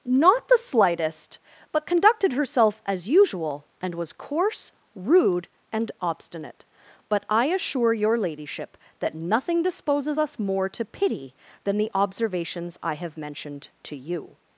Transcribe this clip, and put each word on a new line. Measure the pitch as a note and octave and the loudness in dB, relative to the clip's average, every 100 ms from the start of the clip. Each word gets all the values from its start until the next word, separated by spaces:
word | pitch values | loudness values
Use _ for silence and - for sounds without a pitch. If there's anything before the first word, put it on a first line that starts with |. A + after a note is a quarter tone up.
"Not | - B3+ E4 A#4 - | 2 4 6 4 4
the | A#4 | 2
slightest, | - B3 F#3+ E3+ D#3+ - - - _ - - | 4 4 4 4 -2 -4 -18 -20 _ -20 -4
but | D4+ | -4
conducted | - F4 G4+ A#4 F#4 | 0 4 4 4 0
herself | B3 C#4 B3+ A3 - | 0 0 4 2 2
as | - F#3 E3+ | -6 -6 2
usual, | E4+ - F3+ D#3+ C#3+ _ _ | 4 4 2 -4 -6 _ _
and | F#3 | -6
was | E3+ E3+ | -4 -8
coarse, | - - D4+ G4+ - - _ _ | -8 -6 -2 -2 -4 -14 _ _
rude, | G3 F#3 F4+ A#3 F3 - _ _ | -10 4 4 4 0 -6 _ _
and | A3 A3+ - | -4 -4 -4
obstinate; | F3 D#3+ - E3 C#3+ - - _ - - _ | -6 -6 -10 -12 -12 -16 -20 _ -20 -20 _
but | G3+ - | -2 0
I | G#3+ | 0
assure | C#4 F#4 - C4 A#3 | 2 0 -2 0 0
your | A3+ G#3+ A#3 | 2 2 2
ladyship | F#3 D3 D3 - D3 _ _ _ | 0 -4 -10 -8 -10 _ _ _
that | - | -6
nothing | D#3+ E3+ A3 D#4 E4+ | -4 -2 -2 0 0
disposes | F4+ - - C#4+ C#4 D4 | 0 -4 -2 -2 0 -2
us | D4+ - | -2 -2
more | G3 F#3+ F#3+ | -2 -2 -2
to | - | -4
pity | G#3+ - F#4+ F#3 C3+ _ - - | -10 -2 -2 -2 -8 _ -20 -8
than | - G#3 | -2 -2
the | G#3+ | 0
observations | G3 G3+ F#3 A3+ F3+ E3 F3 F3 - | 0 -2 0 -2 -2 -4 -6 -8 -6
I | E3 | -6
have | D3+ E3+ D3+ | -6 -8 -8
mentioned | D3 D3 D3+ C#3+ - _ | -10 -10 -10 -12 -14 _
to | - | -14
you. | C#3+ C#3+ F3 B2+ - _ | -12 -6 -8 -8 -20 _